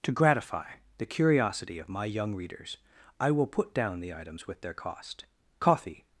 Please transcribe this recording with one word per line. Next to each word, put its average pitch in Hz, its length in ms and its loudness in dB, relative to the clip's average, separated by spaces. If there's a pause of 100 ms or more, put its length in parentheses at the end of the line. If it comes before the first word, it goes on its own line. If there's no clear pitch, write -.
To - 80 0
gratify 131 540 2 (320)
the 117 80 -4
curiosity 123 720 2
of 80 100 -10
my 98 180 -4
young 107 280 -2
readers, - 440 -10 (420)
I 135 100 2
will 147 160 4
put - 300 -2
down 101 240 0
the 87 160 -8
items 80 320 -12
with - 140 -10
their 87 120 -6
cost, - 520 -10 (340)
Coffee - 460 2 (160)